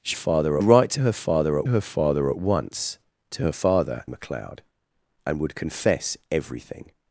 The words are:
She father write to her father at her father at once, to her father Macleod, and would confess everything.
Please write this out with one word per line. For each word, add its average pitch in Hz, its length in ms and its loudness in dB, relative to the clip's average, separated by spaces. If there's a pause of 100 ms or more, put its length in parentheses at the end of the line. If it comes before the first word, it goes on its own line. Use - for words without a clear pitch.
She - 140 -6
father 78 500 2
write 120 280 8
to 143 100 -4
her 123 120 2
father 78 460 0
at 127 100 -2
her 120 120 2
father 73 480 0
at 80 100 -2
once, 90 580 -2 (340)
to - 120 -8
her 80 80 0
father 76 580 0
Macleod, - 540 -12 (640)
and 76 140 -2
would 78 160 -4
confess - 600 -2 (140)
everything. - 600 -6 (200)